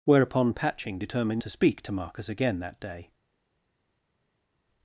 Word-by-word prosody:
Whereupon 130 -4 +6
Patching 115 -8 -3
determined 110 +2 -2
to 110 - -10
speak 95 - +2
to - - -9
Marcus 90 -2 -7
again 120 -4 0
that 90 0 -10
day. 90 -4 -11
110 Hz, 125 wpm, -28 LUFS, 95-125 Hz, -, Whereupon